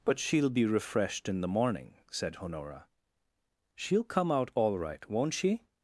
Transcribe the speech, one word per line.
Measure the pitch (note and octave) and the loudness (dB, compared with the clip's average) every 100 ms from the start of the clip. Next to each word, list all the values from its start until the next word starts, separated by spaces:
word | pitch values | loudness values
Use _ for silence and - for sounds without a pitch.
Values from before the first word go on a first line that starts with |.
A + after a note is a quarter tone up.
"But | - C3+ | 0 0
she'll | - D#3+ C#3 | 2 2 2
be | B2 | 4
refreshed | A2 G#2+ - A#2 G2 - - | 4 2 2 0 0 -2 -4
in | F#2+ | -2
the | F2+ | 0
morning," | G2+ B2 E2+ B1+ - _ | 0 0 -2 -10 -20 _
said | - E2+ E2 | -6 -6 -6
Honora. | F2 D#2+ D2 C#2+ - _ _ _ _ _ _ _ _ | -8 -8 -10 -14 -20 _ _ _ _ _ _ _ _
"She'll | - - G3+ | -14 0 0
come | A#3 - F3 | 2 0 2
out | C#3+ B2+ | 0 0
all | - A2 F#2+ | 2 2 2
right, | D#2+ D2+ - | -4 -8 -4
won't | G#2+ D3+ | -2 -2
she?" | - F#3 A3+ _ _ | 0 0 0 _ _